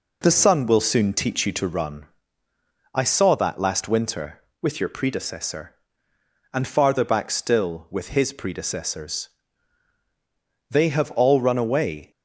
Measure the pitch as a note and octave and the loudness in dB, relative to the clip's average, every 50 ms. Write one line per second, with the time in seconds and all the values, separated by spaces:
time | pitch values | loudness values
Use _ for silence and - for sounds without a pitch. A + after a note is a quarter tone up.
0 | _ _ _ _ - F3 D#3+ - - G#3 F3+ D3+ B2+ A2 A2+ G#2+ - - - A#2+ | _ _ _ _ 2 2 2 6 4 4 4 4 4 4 4 4 4 2 2 2
1 | G#2 G2+ F#2+ - - A#2+ - - - G#2 F2 - G2+ F2+ E2 F2 D#2+ D2+ D2 D2 | 2 2 0 -2 -4 -2 -4 -2 -4 -4 -2 -2 -4 -4 -2 -4 -4 -4 -8 -12
2 | C#2+ _ _ _ _ _ _ _ _ _ _ _ _ _ _ _ _ _ - C3 | -18 _ _ _ _ _ _ _ _ _ _ _ _ _ _ _ _ _ -4 -2
3 | B2+ - - - G3 F#3+ D#3 - G2 E2+ - - F#2+ F#2+ F#2+ - - - A2 A2+ | 0 0 2 4 4 4 6 4 2 -2 0 0 -2 0 0 -2 -2 0 0 0
4 | A#2 A2 - F2 D2 D2+ - _ _ _ _ _ - D#3 D3 - F#2+ E2+ - - | 0 -2 -6 -8 -10 -10 -12 _ _ _ _ _ -4 -4 -2 -2 -4 -4 -4 -4
5 | - C3 C3 - - - - D#2+ - - - D#2+ D2+ - _ _ _ _ _ _ | -4 -4 -4 -4 -8 -8 -10 -8 -10 -10 -8 -10 -12 -14 _ _ _ _ _ _
6 | _ _ _ _ _ _ _ _ _ _ - C3 C3 - - D3+ C#3+ C#3 C3 C3+ | _ _ _ _ _ _ _ _ _ _ -4 -4 -4 0 2 4 4 4 4 2
7 | A#2 - A2+ G#2+ - - - - - - A#2+ A2 G2 F2 E2 D#2+ - _ F#2+ F#2+ | 2 2 2 0 0 -2 -6 -6 0 2 2 2 2 -2 -4 -8 -12 _ -8 -8
8 | - - - C#3 C3+ B2 - - - F#2+ F2 E2+ E2 - - F2 D#2+ - - E2 | -6 -2 0 0 0 0 -4 -8 -8 -8 -6 -6 -8 -6 -8 -6 -8 -8 -10 -10
9 | D#2 D#2 - - - _ _ _ _ _ _ _ _ _ _ _ _ _ _ _ | -10 -10 -10 -10 -10 _ _ _ _ _ _ _ _ _ _ _ _ _ _ _
10 | _ _ _ _ _ _ _ _ _ _ _ _ _ _ - C#3+ E3 E3 C3 D#3 | _ _ _ _ _ _ _ _ _ _ _ _ _ _ 2 2 2 2 2 0
11 | C#3+ - - A2+ B2 C3 C#3+ C3+ A#2+ B2+ B2 B2+ A#2 A2+ B2 D3+ D3+ F#2+ D#2 D2+ | -2 0 2 2 4 4 4 4 4 2 2 2 0 0 0 0 0 -2 -4 -8
12 | D2 _ _ _ | -12 _ _ _